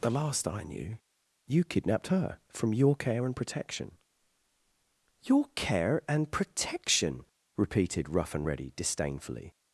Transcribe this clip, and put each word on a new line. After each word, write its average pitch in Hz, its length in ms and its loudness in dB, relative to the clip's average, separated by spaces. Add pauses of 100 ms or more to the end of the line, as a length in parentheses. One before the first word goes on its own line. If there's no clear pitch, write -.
"The 117 80 2
last 143 380 0
I 101 160 -4
knew, 98 340 -8 (480)
you 165 200 2
kidnapped - 420 0
her 180 320 0 (100)
from 110 220 0
your 139 240 6
care 123 300 -2
and 127 100 -4
protection." - 640 -8 (1300)
"Your 277 220 4 (100)
care 101 520 2
and 151 240 0
protection!" - 960 -2 (300)
repeated 92 520 2
Rough 80 280 -2
and 76 120 -2
Ready, 67 300 -4
disdainfully. 71 800 -6 (180)